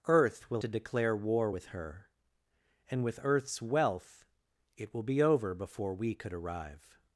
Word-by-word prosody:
Earth 165 0 +5
will 115 -3 -2
to 120 - -3
declare 115 0 0
war 110 +1 +1
with 95 -3 -5
her. 90 +2 -11 0.8
And 130 -1 -1
with 115 -1 -2
Earth's 140 -2 +1
wealth, 115 -6 0 0.5
it 105 - -11
will 115 - -3
be 135 +6 +2
over 140 -12 +5
before 100 +1 -5
we 110 +3 -2
could 90 - -10
arrive." 80 -3 -9
110 Hz, 160 wpm, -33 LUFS, 95-125 Hz, 0.8 s, Earth